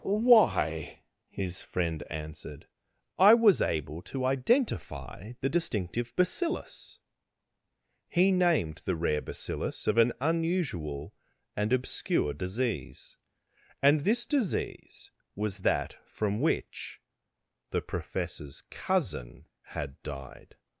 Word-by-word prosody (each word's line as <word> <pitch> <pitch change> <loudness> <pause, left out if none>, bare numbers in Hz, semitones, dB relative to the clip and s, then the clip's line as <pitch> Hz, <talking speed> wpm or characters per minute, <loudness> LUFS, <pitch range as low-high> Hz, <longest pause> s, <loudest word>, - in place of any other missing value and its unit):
"Why," 205 - +4 0.2
his 95 -1 -4
friend 85 -4 -2
answered, 75 -1 -7 0.5
"I 205 +4 +10
was 225 -5 +5
able 75 +1 -1
to 130 -1 -3
identify 130 - 0
the 135 - +1
distinctive 120 - -1
bacillus" 330 - 0 1.1
He 185 +2 +4
named 170 - +2
the 95 - 0
rare 75 -2 0
bacillus - - -3
of 105 +2 +3
an 115 +1 +5
unusual 150 - -1 0.4
and 105 +2 0
obscure 125 - +1
disease. 95 - -3 0.6
And 145 +2 +5
this 230 +10 +2
disease 260 - -2 0.2
was 105 -1 -2
that - - 0
from 105 +1 -1
which 160 - -1 0.7
the - - 0
Professor's 70 -2 -4
cousin - - -2 0.2
had 70 -2 -6
died. 70 -3 -9
110 Hz, 100 wpm, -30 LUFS, -, 1.1 s, I